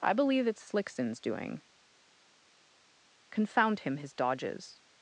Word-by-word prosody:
I -, -, +5 dB
believe 270 Hz, -3 st, +4 dB
it's 225 Hz, -1 st, -1 dB
Slickson's 125 Hz, -, -2 dB
doing, -, -, -5 dB, 1.7 s
confound 215 Hz, 0 st, +3 dB
him 135 Hz, +1 st, -3 dB
his 140 Hz, -1 st, -12 dB
dodges! 130 Hz, 0 st, -3 dB
205 Hz, 110 wpm, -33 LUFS, -, 1.7 s, I